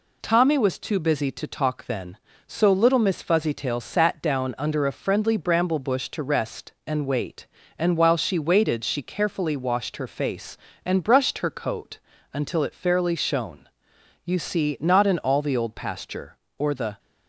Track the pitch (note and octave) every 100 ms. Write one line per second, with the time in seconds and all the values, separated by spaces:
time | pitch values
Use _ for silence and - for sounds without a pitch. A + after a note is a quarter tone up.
0 | _ _ - A3+ C4+ D4 G#3 - - G3+
1 | D#3+ D3+ C#3 - D3 - C3+ - - G#2
2 | F2+ - _ _ _ - G#3 F#3+ A#3 C4
3 | G#3 F3+ - E3 D#3 C#3 C3+ A#2+ - F#3
4 | E3 - D#3 C3+ C3 - D3+ D3+ C#3 -
5 | - G3+ G#3+ A3 D3+ E3+ F3+ D#3 C3 C3
6 | - - C3+ C#3 A2 - - _ - D#3
7 | C#3 C3 F#2+ - - _ - - F3 E3
8 | E3 E3 - F3 D3 F#3+ G3+ A#2 - -
9 | - - G#3 - E3 C#3+ B2 A#2+ - -
10 | C3 - C3+ F#2+ - - - _ - F#3
11 | F#3 C4 B3 - E3+ - C3+ G2 - -
12 | _ _ _ C#3+ C#3+ E3 C#3 _ F3+ F3+
13 | F3 E3+ - C#3 G2+ D2+ - _ _ _
14 | _ _ - F3+ - E3+ D3 C#3 E3 F#3
15 | G3+ F3+ B2+ C#3 D3 B2+ A2+ - A#2 F#2
16 | - F2+ C#2+ _ _ _ D3 C#3 A2+ G2
17 | _ _